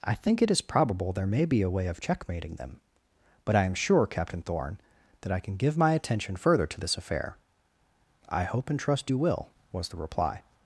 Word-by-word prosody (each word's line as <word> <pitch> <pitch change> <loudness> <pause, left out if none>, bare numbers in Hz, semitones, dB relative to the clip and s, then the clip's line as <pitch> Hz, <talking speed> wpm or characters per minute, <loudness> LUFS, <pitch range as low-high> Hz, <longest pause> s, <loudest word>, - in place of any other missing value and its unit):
"I - - 0
think 225 +2 +1
it 230 - +6
is 190 - +5
probable 95 - +1
there 95 0 -2
may 125 +12 +3
be 130 -10 +3
a 95 - +1
way 95 0 -1
of 85 0 -6
checkmating 85 - -5
them. - - -13 0.6
But 105 - +2
I 100 - +7
am 95 0 -1
sure, 90 - +5
Captain 85 - -5
Thorn, 85 -1 -5 0.4
that 95 - -5
I 95 - 0
can 100 0 -8
give 145 +9 +1
my 160 -1 +5
attention 110 -10 -2
further 90 - +4
to - - -10
this - - 0
affair." - - -5 0.9
"I 90 - 0
hope 125 - -3
and 145 -2 0
trust 140 -1 0
you 130 - +2
will," 165 +4 0 0.2
was - - -4
the - - -14
reply. - - -3
105 Hz, 215 wpm, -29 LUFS, 95-150 Hz, 0.9 s, I